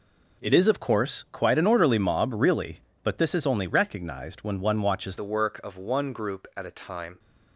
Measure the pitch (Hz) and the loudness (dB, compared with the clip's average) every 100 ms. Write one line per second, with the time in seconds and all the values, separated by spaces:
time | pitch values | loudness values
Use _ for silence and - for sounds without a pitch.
0 | _ _ _ _ 107 143 190 - - 104 | _ _ _ _ 4 4 6 2 2 2
1 | 135 - - - 113 131 180 233 156 113 | 2 -4 -10 0 2 4 4 4 4 4
2 | 92 82 120 110 147 127 80 80 _ _ | 2 2 0 2 2 2 -4 -10 _ _
3 | 110 - 160 175 143 113 90 - - 98 | -4 0 0 2 0 0 2 0 0 -6
4 | 85 65 71 - 104 98 101 107 101 95 | -8 -8 -10 -8 -6 -2 0 0 0 -2
5 | 98 92 104 107 107 - 104 92 98 135 | -6 -8 -4 -2 -2 -4 -14 -12 -4 -4
6 | 143 113 107 98 - - 92 - - 87 | -4 -6 -6 -8 -10 -12 -12 -14 -12 -10
7 | 85 90 _ _ _ | -10 -14 _ _ _